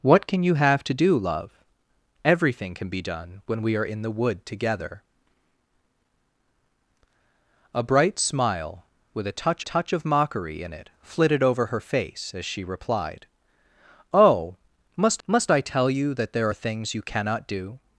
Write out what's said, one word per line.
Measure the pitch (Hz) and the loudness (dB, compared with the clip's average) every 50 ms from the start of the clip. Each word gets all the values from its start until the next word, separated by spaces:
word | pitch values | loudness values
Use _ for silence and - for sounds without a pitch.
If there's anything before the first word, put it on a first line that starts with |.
"What | - 127 156 196 - | 8 8 6 6 6
can | - 190 185 175 | 0 -2 0 2
you | 180 170 | 2 4
have | 143 147 139 139 139 - | 4 4 4 4 2 0
to | - 131 | -4 0
do, | 131 160 190 180 | 2 4 4 4
love? | 123 95 87 80 82 95 - _ _ _ _ _ _ _ _ _ _ _ _ _ _ - | 2 0 -2 -4 -4 -6 -10 _ _ _ _ _ _ _ _ _ _ _ _ _ _ 2
everything | 147 175 170 175 143 120 - 104 92 87 | 2 4 4 2 -2 0 -2 -8 -10 -8
can | - - 92 | -8 -8 -6
be | 92 92 | -6 -6
done | 90 95 85 82 85 87 90 98 _ | -6 -6 -8 -8 -10 -14 -18 -16 _
when | - 113 110 | -6 -4 -2
we | 107 113 110 | -2 -2 0
are | 107 107 | 0 -2
in | - 107 107 | -4 -6 -6
the | 107 113 | -6 -6
wood | 110 107 120 123 101 92 _ | -4 -2 -2 -2 -2 -4 _
together." | - 110 101 117 113 110 95 82 - - 101 _ _ _ _ _ _ _ _ _ _ _ _ _ _ _ _ _ _ _ _ _ _ _ _ _ _ _ _ _ _ _ _ _ _ _ _ _ _ _ _ _ _ _ _ _ _ _ _ _ _ _ _ _ _ - | -14 -8 -4 -2 -2 -2 -4 -6 -10 -12 -16 _ _ _ _ _ _ _ _ _ _ _ _ _ _ _ _ _ _ _ _ _ _ _ _ _ _ _ _ _ _ _ _ _ _ _ _ _ _ _ _ _ _ _ _ _ _ _ _ _ _ _ _ _ _ -6
A | 120 120 | -6 0
bright | 120 135 139 156 185 - - | 4 4 4 4 4 0 -2
smile | - - - 131 123 113 95 85 78 78 85 87 _ _ _ _ _ _ _ | -4 -2 0 0 0 0 0 -2 -6 -8 -10 -14 _ _ _ _ _ _ _
with | 113 98 | -6 -6
a | 101 | -6
touch | - - - 165 170 - | -6 -2 -2 -2 -2 -2
touch | - - - 175 175 - 185 | -6 -2 -2 -2 0 0 -4
of | 165 - | -4 0
mockery | 156 147 143 147 147 - 107 87 80 78 80 87 | 0 2 2 0 0 -2 -6 -6 -6 -8 -10 -10
in | 82 80 | -10 -12
it | 80 - - _ _ | -14 -16 -20 _ _
flitted | _ - - - 160 156 151 135 135 | _ -10 0 2 4 4 4 4 4
over | 131 120 123 117 | 2 4 2 -2
her | 107 113 107 | -2 -2 -8
face | - - - 127 92 - _ - - - - | -6 -2 -2 -2 -2 -4 _ -12 -12 -10 -10
as | 92 85 | -8 -8
she | - - 104 92 | -8 -8 -8 -6
replied: | 87 92 - - - 117 104 82 76 - - - _ _ _ _ _ _ _ _ _ _ _ _ - - _ _ _ - | -8 -8 -8 -4 -4 -2 -2 -2 -6 -10 -12 -20 _ _ _ _ _ _ _ _ _ _ _ _ -20 -20 _ _ _ 6
"Oh, | 190 214 190 123 90 80 87 95 _ _ _ _ _ _ _ _ | 6 8 8 6 4 -2 -8 -12 _ _ _ _ _ _ _ _
must | - 190 226 - - - | 0 2 2 2 0 -2
must | - 202 240 - - | 0 0 0 4 4
I | 165 143 | 2 2
tell | 135 - - 135 127 135 | 2 0 0 0 2 2
you | 135 135 143 147 139 | 2 0 -2 -2 -2
that | 123 113 - - | -4 -4 -2 -2
there | 117 113 | -2 0
are | 107 | 0
things | 104 - - 113 110 110 110 - - | -2 -2 -6 -6 -6 -4 -6 -6 -6
you | 110 | -8
cannot | - - - 110 104 107 113 113 - | -8 -4 -4 -4 -2 -2 -4 -4 -4
do? | - 101 95 92 98 120 135 _ _ _ | -6 -6 -6 -6 -8 -12 -16 _ _ _